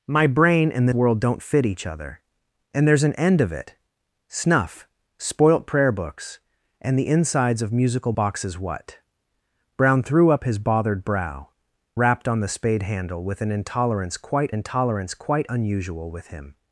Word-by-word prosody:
"My 155 +3 +3
brain 160 +3 +4
and 125 -1 +1
world 120 -2 +2
don't 120 +1 -1
fit 145 -4 +1
each 95 -5 -5
other; 75 -3 -11 0.5
and 145 +2 +2
there's 150 0 +5
an 150 - +2
end 175 +4 +3
of 95 - +1
it. 75 - -11 0.5
Snuff, - - 0 0.3
spoilt 155 +2 +3
Prayer 140 -3 +3
Books, 85 -7 -9 0.4
and 130 +1 -1
the 135 -2 -1
insides 135 -7 +2
of 110 -1 -4
musical 125 0 0
boxes 100 -4 -3
what" 95 -2 -10 0.8
Brown 135 -1 +4
threw 165 +5 +5
up 145 -2 +2
his 115 -5 -2
bothered 110 -3 -1
brow 85 -9 -5 0.5
rapped 120 +2 +2
on 115 -3 0
the 100 - -3
spade 110 0 -2
handle 90 -4 -6
with 100 +3 -6
an 105 - -2
intolerance 105 -2 -3
quite 145 0 -2
intolerance 105 -3 -3
quite 150 0 -2
unusual 95 -8 -5
with 85 +3 -13
him. 70 -3 -16
115 Hz, 160 wpm, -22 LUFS, 100-135 Hz, 0.8 s, there's